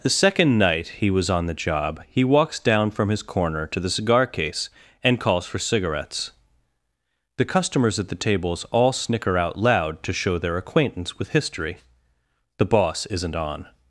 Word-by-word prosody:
"The 135 - 0
second 185 - +5
night 85 -5 +3
he 105 -2 -1
was 95 0 +1
on 85 -2 +1
the 85 - -4
job 75 +1 -3
he 130 - +2
walks 145 +4 +3
down 105 -3 +3
from 105 0 -1
his 105 0 -1
corner 80 -7 -3
to 95 - -4
the 95 +1 -3
cigar 115 +7 +3
case - - -4 0.3
and 125 -1 +4
calls 90 -5 +1
for - - -7
cigarettes. - - -2 1.1
The - - +2
customers 145 - +1
at 100 - -4
the - - -6
tables 90 -3 -2
all 125 +3 +4
snicker 115 -7 -1
out 85 0 -1
loud 100 -8 +2
to - - -3
show 90 -1 -1
their 85 -1 -2
acquaintance 95 - -1
with - - -6
history. - - -2 0.8
The - - +3
boss - - +2
isn't 90 -3 -5
on. 75 -3 -6
100 Hz, 175 wpm, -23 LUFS, 85-120 Hz, 1.1 s, second